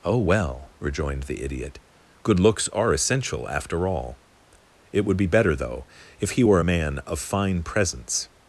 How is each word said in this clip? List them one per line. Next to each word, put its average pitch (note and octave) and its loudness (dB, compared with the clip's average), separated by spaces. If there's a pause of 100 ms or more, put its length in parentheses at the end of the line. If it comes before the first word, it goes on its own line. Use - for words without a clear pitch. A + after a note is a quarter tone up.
"Oh, G2 0
well," F2 0
rejoined D2 -4
the C2 -8
Idiot, B1+ -8 (440)
"good G2 4
looks G#2+ 4
are G#2+ 0
essential D2 -2
after E2 -4
all. B1+ -6 (720)
It G#2 0
would G2 2
be G2 2
better F#2+ 4
though B1+ -8 (320)
if G#2 -4
he B2+ 2
were G2+ 8
a E2+ 6
man D#2+ 0
of E2 -6
fine G2 -2
presence. - -4 (200)